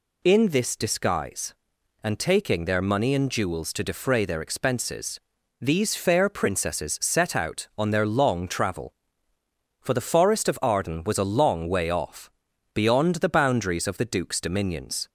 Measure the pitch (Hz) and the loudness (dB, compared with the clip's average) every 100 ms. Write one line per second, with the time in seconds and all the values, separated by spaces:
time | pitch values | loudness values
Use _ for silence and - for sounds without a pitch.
0 | _ _ 175 208 220 139 117 - 110 - | _ _ 4 6 4 2 -2 -4 -4 -2
1 | 110 85 65 - - _ _ _ _ _ | 0 -2 -4 -10 -12 _ _ _ _ _
2 | 107 104 - 196 202 92 85 92 98 101 | -6 -2 2 2 2 -2 0 0 2 2
3 | 123 139 135 120 95 82 78 - 92 - | 2 2 0 0 -2 -2 -6 -6 -6 -4
4 | - 123 95 80 78 - 135 123 - 55 | 0 0 0 -4 -6 -4 -2 -2 -4 -6
5 | - - _ _ _ _ 123 170 214 - | -10 -10 _ _ _ _ 0 2 0 0
6 | - 175 196 - 208 95 - - 76 - | 2 4 2 0 -2 0 -4 -4 -6 -4
7 | - - 170 117 80 - - - 107 107 | -2 0 0 -2 -4 -8 -12 -4 0 2
8 | 107 113 139 87 90 - 101 80 62 _ | 2 2 2 2 -4 -2 -2 -4 -12 _
9 | _ _ _ _ _ _ _ _ - 123 | _ _ _ _ _ _ _ _ -2 -2
10 | - 165 190 214 - 143 131 101 90 82 | 2 4 4 2 0 0 0 0 0 -4
11 | 87 104 98 110 151 87 82 92 82 85 | -2 0 0 2 2 2 0 0 0 -2
12 | - - - _ _ _ _ - 107 123 | -4 -12 -20 _ _ _ _ 0 2 4
13 | 165 165 180 160 135 123 95 85 101 92 | 2 0 2 2 4 2 0 -2 -4 -4
14 | 120 98 - - 85 95 98 78 64 - | -2 -2 -2 -4 -2 -2 -2 -4 -6 -8
15 | - | -8